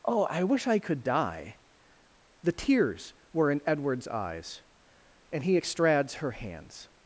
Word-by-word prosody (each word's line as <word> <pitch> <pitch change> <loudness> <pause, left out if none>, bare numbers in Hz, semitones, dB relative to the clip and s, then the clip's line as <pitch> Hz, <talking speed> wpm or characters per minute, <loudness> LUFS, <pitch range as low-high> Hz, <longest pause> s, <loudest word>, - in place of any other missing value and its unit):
"Oh, 210 -3 +3
I 170 0 -1
wish 265 +7 +1
I 225 -3 +4
could 160 - -4
die." - - -2 0.8
The 175 -1 +1
tears 270 +4 +1 0.2
were 155 -3 +3
in 145 0 -1
Edward's 140 -5 -1
eyes, 85 - -7 0.7
and - - -5
he 185 -1 +4
extrads 165 -5 +2
her 140 -5 -4
hands. 90 -9 -14
155 Hz, 145 wpm, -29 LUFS, 130-180 Hz, 0.8 s, I